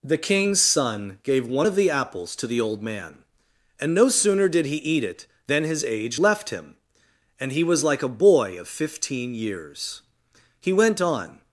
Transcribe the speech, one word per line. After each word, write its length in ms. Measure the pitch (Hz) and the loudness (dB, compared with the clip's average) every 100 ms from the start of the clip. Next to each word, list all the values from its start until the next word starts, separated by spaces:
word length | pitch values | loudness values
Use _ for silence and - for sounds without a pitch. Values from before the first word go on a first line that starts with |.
The 140 | 135 156 | -2 -2
King's 420 | - 196 202 196 | 2 2 2 2
son 600 | - 156 123 107 101 95 | 2 2 0 -4 -10 -8
gave 260 | - 135 117 | 0 0 0
one 200 | 131 | 0
of 100 | 196 | 2
the 160 | 190 190 | 2 2
apples 460 | 143 127 - 87 - | 0 -2 -6 -10 -8
to 100 | 117 | -4
the 140 | 120 | -2
old 200 | 110 107 | -2 -4
man, 440 | 110 104 82 71 _ _ _ _ _ _ | -6 -8 -12 -18 _ _ _ _ _ _
and 120 | 147 | 0
no 140 | 175 254 | 4 4
sooner 400 | - 208 196 190 | 4 2 2 2
did 180 | 165 | 2
he 120 | 143 151 | 0 -4
eat 260 | 156 156 | -2 -2
it 240 | 104 87 - _ - | -2 -8 -20 _ -2
than 160 | 147 | -2
his 200 | 156 160 | 0 -4
age 360 | 135 110 113 123 | -4 -4 -4 2
left 340 | 202 208 - | 2 2 -4
him, 240 | 95 73 _ _ _ _ _ _ _ | -12 -12 _ _ _ _ _ _ _
and 140 | 131 | -6
he 100 | 143 | -2
was 220 | 170 165 | 0 2
like 180 | 151 139 | 2 0
a 60 | 131 | -4
boy 500 | 110 202 160 101 90 | 4 6 6 4 -6
of 100 | 85 | -14
fifteen 680 | - 156 - - 127 123 117 | -6 -6 -6 -6 -6 -6 -4
years. 680 | 110 92 76 73 - - _ _ _ _ _ _ | -4 -6 -10 -12 -12 -12 _ _ _ _ _ _
He 120 | - | 0
went 280 | 185 220 202 | 4 4 2
on 380 | 175 131 85 - _ | 0 0 -4 -14 _